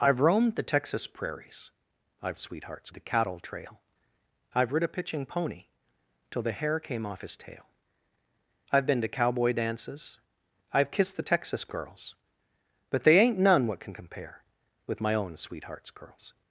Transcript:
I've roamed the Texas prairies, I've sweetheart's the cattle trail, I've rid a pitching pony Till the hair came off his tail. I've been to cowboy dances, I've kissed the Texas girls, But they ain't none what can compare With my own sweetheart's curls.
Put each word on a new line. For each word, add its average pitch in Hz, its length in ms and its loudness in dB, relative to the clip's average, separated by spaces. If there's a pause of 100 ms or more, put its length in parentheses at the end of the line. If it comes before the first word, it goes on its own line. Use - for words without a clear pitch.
I've 131 160 4
roamed 208 360 4
the - 80 -2
Texas - 420 -2
prairies, - 640 -10 (540)
I've 92 160 -4
sweetheart's - 560 -12
the 95 60 -14
cattle 104 400 -2
trail, 90 400 -14 (760)
I've 123 180 2
rid 160 120 2
a 165 40 0
pitching 160 380 -6
pony 160 380 -4 (680)
Till 117 140 -4
the 113 100 0
hair 151 260 -2
came 113 260 -6
off 101 160 -6
his - 140 -8
tail. - 300 -18 (1080)
I've 139 140 4
been 131 160 2
to 113 60 -2
cowboy 123 460 2
dances, 117 640 -4 (540)
I've 139 200 2
kissed - 240 0
the - 120 -6
Texas - 360 0
girls, - 500 -8 (800)
But 160 100 2
they 160 160 10
ain't 214 220 4
none 180 260 6
what 101 140 -2
can 95 140 -12
compare - 500 -14 (420)
With 110 160 -2
my 110 140 2
own 92 220 -2
sweetheart's - 520 -10
curls. - 440 -20 (160)